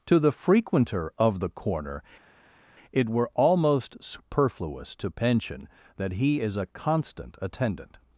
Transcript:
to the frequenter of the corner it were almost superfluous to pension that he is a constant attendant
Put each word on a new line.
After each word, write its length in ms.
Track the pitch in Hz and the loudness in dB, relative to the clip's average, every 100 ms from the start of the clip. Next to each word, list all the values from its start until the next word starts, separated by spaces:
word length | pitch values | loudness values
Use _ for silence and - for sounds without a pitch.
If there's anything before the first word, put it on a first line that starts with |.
| - | 4
to 120 | 170 | 4
the 120 | 147 | 4
frequenter 800 | - - 214 220 160 120 95 80 - | 2 4 4 4 0 2 0 -6 2
of 220 | 113 95 | 2 2
the 100 | 87 | -4
corner 540 | - 104 82 71 71 - - _ _ _ _ _ - _ | -4 -4 -4 -4 -10 -12 -20 _ _ _ _ _ -20 _
it 160 | 135 113 | -2 0
were 220 | 113 120 | 0 -2
almost 680 | - 143 180 151 139 - - | 2 2 4 4 2 -2 -16
superfluous 920 | - - _ - 135 - 82 65 - - | -16 -18 _ 0 0 0 -8 -8 -12 -8
to 140 | 95 | -8
pension 580 | - 117 120 - 67 - _ _ - | -2 0 0 -2 -12 -14 _ _ -8
that 180 | 95 | -6
he 280 | 90 139 147 | -2 0 0
is 160 | 110 101 | -2 -4
a 100 | 92 | -6
constant 720 | - 151 160 - - 62 - | -6 -2 -2 -4 -12 -16 -10
attendant 580 | 95 - 123 85 69 - _ | -10 -2 -4 -4 -12 -20 _